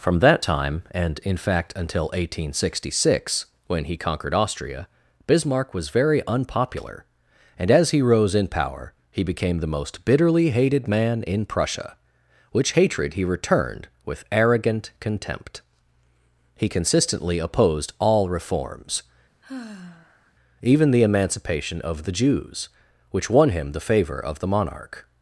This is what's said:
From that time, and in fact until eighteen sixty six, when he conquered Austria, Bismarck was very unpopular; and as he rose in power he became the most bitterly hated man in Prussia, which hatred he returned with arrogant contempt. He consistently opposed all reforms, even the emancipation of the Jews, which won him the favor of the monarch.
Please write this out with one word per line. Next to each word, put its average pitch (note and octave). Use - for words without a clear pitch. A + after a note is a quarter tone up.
From F2+
that C3
time, D2
and E2+
in F#2+
fact F2
until E2+
eighteen E2
sixty -
six, -
when E2
he E2
conquered D2+
Austria, C#2
Bismarck C#3
was E2+
very C#3+
unpopular; A#2+
and F2+
as D#3
he D3
rose A2
in G2+
power C2+
he G2+
became F2+
the D#2
most -
bitterly E3
hated C3
man A2+
in G#2
Prussia, -
which C3+
hatred D2+
he F#2
returned F2
with -
arrogant A2
contempt. -
He A2
consistently -
opposed E2
all G#2
reforms, -
even C#3+
the A#2+
emancipation F#2+
of D#2+
the F#2+
Jews, G#2+
which F#2+
won C#3+
him D#2
the D#2+
favor F#2
of D2+
the F#2+
monarch. -